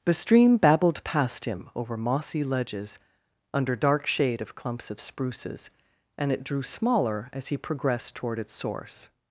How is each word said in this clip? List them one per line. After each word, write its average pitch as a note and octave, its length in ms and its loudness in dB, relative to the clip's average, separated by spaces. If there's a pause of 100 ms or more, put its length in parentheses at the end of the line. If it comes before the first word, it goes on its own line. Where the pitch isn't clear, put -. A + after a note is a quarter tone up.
The F3 80 4
stream A#3+ 440 8
babbled D#3+ 460 6
past - 420 -2
him G2 300 -6
over A#2 200 -6
mossy C3+ 480 -2
ledges, B2+ 540 -4 (560)
under C3 220 0
dark C#3+ 320 2
shade B2 340 0
of - 140 -8
clumps A#2+ 340 -8
of - 100 -8
spruces, - 720 -8 (480)
and C#3+ 140 -2
it C3+ 120 -4
drew C#3 200 -4
smaller B2+ 680 -2
as C3+ 180 -10
he C#3+ 80 -2
progressed C3+ 580 -4
toward A2+ 240 -4
its A2 140 -8
source. - 560 -8 (220)